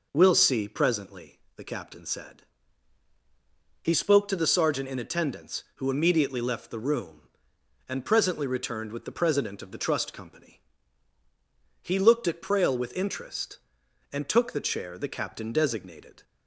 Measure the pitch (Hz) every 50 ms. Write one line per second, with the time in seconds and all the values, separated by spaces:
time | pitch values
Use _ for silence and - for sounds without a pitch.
0 | _ _ - 139 180 190 170 - - - 135 113 104 104 _ - 151 131 117 107
1 | 98 92 98 92 82 - _ _ _ _ _ - 101 - 120 98 87 - - 87
2 | 87 - - 98 78 71 - - _ _ _ _ _ _ _ _ _ _ _ _
3 | _ _ _ _ _ _ _ _ _ _ _ _ _ _ _ _ _ 165 165 -
4 | - - 202 202 202 - 196 170 165 - - 185 160 156 143 131 135 131 135 127
5 | 117 - - 170 170 180 156 90 80 80 - - - _ _ - 131 135 131 143
6 | 160 175 170 160 143 - 131 123 120 127 120 113 - - 117 113 110 139 151 127
7 | 98 82 80 76 _ _ _ _ _ _ _ _ _ _ _ _ _ - 131 135
8 | 127 - 220 226 190 180 170 - 147 127 127 123 - - 120 110 110 107 107 117
9 | - - 143 - 170 165 143 135 120 101 101 - 107 92 101 113 - - 151 127
10 | - - - - 92 82 - - - - - _ _ _ _ _ _ _ _ _
11 | _ _ _ _ _ _ _ _ _ _ _ _ _ _ _ _ _ - 185 190
12 | 196 220 233 233 - 180 156 - - - 202 196 185 147 131 120 123 120 - 180
13 | 190 196 - - - 71 - - - - - _ _ _ _ _ _ _ _ _
14 | _ _ - 143 147 - - 226 247 - - 143 - - - 113 92 90 87 95
15 | 131 135 - - 110 95 - - 110 110 117 151 156 135 120 101 - 92 82 76
16 | - 65 - - _ _ _ _ _